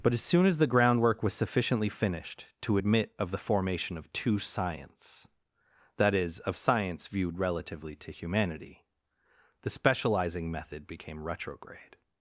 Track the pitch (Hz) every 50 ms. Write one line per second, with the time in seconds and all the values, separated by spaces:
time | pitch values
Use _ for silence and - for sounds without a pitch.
0 | - 123 120 113 - - - 175 185 196 175 151 156 123 117 123 120 120 120 117
1 | 113 117 107 - - 101 - - 110 - - 127 120 - 131 110 107 104 - -
2 | 113 101 87 80 - - - - - - _ _ - - 107 98 95 104 110 113
3 | 107 - _ - 104 87 95 - - - 110 98 92 95 92 82 - - 90 80
4 | 76 _ - - - 120 104 101 - - - - 92 90 80 69 69 - _ _
5 | - - - - - _ _ _ _ _ _ _ _ _ _ _ _ _ _ -
6 | 104 104 98 95 90 85 82 - - - 90 - - - 123 113 101 92 85 76
7 | - - - 98 92 87 85 90 95 90 87 82 - - - 76 73 78 76 _
8 | - - - - - 85 92 107 104 90 80 82 - - - _ _ _ _ _
9 | _ _ _ _ _ _ _ _ _ _ _ _ - 107 - - - 139 131 -
10 | - 120 107 95 90 87 82 87 82 82 82 76 78 - 73 78 76 - 82 80
11 | - - 78 78 78 82 82 - - 76 71 - - - - - - _ - _
12 | _ _ _ _